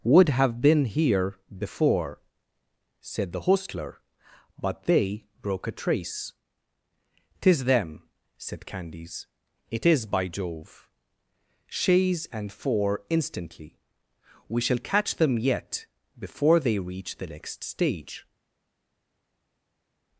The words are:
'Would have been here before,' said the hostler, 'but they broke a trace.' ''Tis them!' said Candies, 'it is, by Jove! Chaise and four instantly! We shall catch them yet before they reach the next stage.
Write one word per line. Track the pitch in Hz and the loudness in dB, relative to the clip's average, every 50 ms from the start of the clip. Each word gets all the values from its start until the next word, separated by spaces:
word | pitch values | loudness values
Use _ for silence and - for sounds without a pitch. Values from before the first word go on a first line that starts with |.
| _ | _
'Would | 117 135 175 180 151 | 8 8 8 8 6
have | 127 127 135 127 117 120 | 4 2 2 2 0 4
been | 123 147 160 156 139 | 4 6 6 6 2
here | 113 101 147 160 135 101 95 92 98 98 _ _ _ - | 0 0 2 2 4 4 2 2 0 -4 _ _ _ -8
before,' | 92 101 - - - 156 143 107 90 80 71 73 _ _ _ _ _ _ _ _ _ _ _ _ _ _ _ _ _ | -8 -8 -8 -2 2 2 4 4 2 0 -4 -8 _ _ _ _ _ _ _ _ _ _ _ _ _ _ _ _ _
said | _ - - - 101 87 87 | _ -8 -4 -4 -4 -4 -4
the | 87 | -2
hostler, | 85 170 190 185 - - - 85 78 71 - _ _ _ _ _ _ - - - _ _ _ - | 2 2 2 2 0 -6 -8 -6 -8 -8 -10 _ _ _ _ _ _ -20 -20 -20 _ _ _ -4
'but | - 95 95 - _ | -4 -4 -4 -2 _
they | - 175 151 104 95 101 110 _ _ _ _ - | 2 4 4 4 2 -4 -6 _ _ _ _ -4
broke | 101 95 90 - | -4 -4 -2 -4
a | 113 | -8
trace.' | - - - 180 156 101 87 - - - - - _ _ _ _ _ _ _ _ _ _ _ _ _ _ _ _ _ _ _ _ _ _ | -8 -4 -2 -2 -2 -2 -4 -8 -10 -12 -12 -14 _ _ _ _ _ _ _ _ _ _ _ _ _ _ _ _ _ _ _ _ _ _
''Tis | - 185 175 135 127 | 4 4 4 4 2
them!' | 123 131 117 92 82 78 80 _ _ _ _ _ _ _ | 2 2 2 2 -2 -10 -14 _ _ _ _ _ _ _
said | _ - - - 82 - | _ -12 -12 -12 -12 -10
Candies, | - - 95 87 82 78 82 82 82 - - - _ _ _ _ _ _ _ _ _ | -10 -10 -8 -8 -8 -10 -12 -12 -12 -12 -14 -14 _ _ _ _ _ _ _ _ _
'it | 120 113 - | -8 0 2
is, | 170 165 135 110 | 4 2 2 0
by | 101 101 95 95 | -2 -2 -2 -2
Jove! | 92 85 101 92 87 82 80 78 - - - _ _ _ _ _ _ _ _ _ _ _ _ _ _ _ _ _ | -2 -4 -4 -4 -4 -6 -8 -12 -16 -20 -20 _ _ _ _ _ _ _ _ _ _ _ _ _ _ _ _ _
Chaise | _ - - - - 180 185 185 185 180 165 - - | _ -8 -4 0 2 4 4 4 2 -2 -2 -6 -8
and | - 110 104 104 | -8 -6 -6 -8
four | - - - 139 120 104 101 101 101 - _ _ | -10 -6 -2 -2 0 2 2 0 -2 -4 _ _
instantly! | 160 160 156 - - - 87 85 - - 78 76 _ _ _ _ _ _ _ _ _ _ _ _ - - _ | -2 -2 -2 -2 -8 -8 -10 -10 -12 -16 -18 -18 _ _ _ _ _ _ _ _ _ _ _ _ -20 -20 _
We | _ 113 120 | _ -2 -2
shall | - - 127 120 - - | 2 2 0 -2 0 0
catch | - 208 208 - - | 0 0 0 -2 0
them | - 170 143 123 | 0 2 2 2
yet | 113 110 131 117 90 - _ - - - _ _ _ _ _ _ | 0 0 0 0 -2 -4 _ -12 -12 -12 _ _ _ _ _ _
before | 120 98 - - - 143 151 165 165 | -12 -12 -12 -6 0 4 4 4 4
they | 135 123 110 101 | 4 2 0 0
reach | 90 90 92 95 95 - - | -2 -4 -6 -8 -8 -10 -10
the | - 95 | -10 -10
next | 80 78 76 - - - - | -10 -10 -12 -12 -14 -14 -12
stage. | - - - - 180 156 101 80 76 - - - - _ _ _ _ _ _ _ _ _ _ _ _ _ _ _ _ _ _ _ _ _ _ _ _ _ _ _ _ _ _ _ _ _ _ _ _ _ _ | -12 -14 -4 -2 -2 -2 -2 -4 -8 -14 -16 -16 -18 _ _ _ _ _ _ _ _ _ _ _ _ _ _ _ _ _ _ _ _ _ _ _ _ _ _ _ _ _ _ _ _ _ _ _ _ _ _